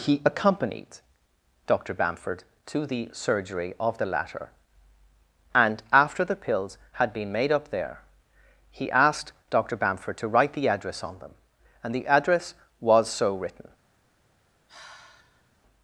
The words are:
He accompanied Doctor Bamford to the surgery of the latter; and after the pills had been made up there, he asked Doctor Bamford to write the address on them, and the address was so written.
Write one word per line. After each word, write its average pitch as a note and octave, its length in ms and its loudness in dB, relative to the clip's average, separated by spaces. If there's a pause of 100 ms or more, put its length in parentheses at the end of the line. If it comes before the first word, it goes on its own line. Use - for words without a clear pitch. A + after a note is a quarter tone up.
He D3 240 2
accompanied - 720 0 (680)
Doctor G2 260 0
Bamford F2+ 500 -4 (220)
to D3 220 -4
the B2 260 -6
surgery F#2+ 680 -4
of A2+ 200 -2
the G#2+ 80 -2
latter; - 440 -6 (1000)
and A2 300 2 (100)
after D3 320 4
the - 100 -4
pills G2 440 -4 (140)
had A#2+ 200 0
been G#2 180 -6
made A#2+ 200 0
up D3 180 -2
there, D#2+ 320 -6 (720)
he - 180 -8
asked C#3+ 440 2 (180)
Doctor A#2 240 0
Bamford G2 420 -4
to A2+ 100 -6
write B2+ 260 4
the C#3 140 -2
address G2+ 360 -4
on F2+ 160 -10
them, D2 160 -18 (480)
and A#2 100 -6
the B2+ 140 -4
address D#3 480 2 (240)
was A2+ 320 6
so G2+ 240 -2
written. F#2 320 -10 (2250)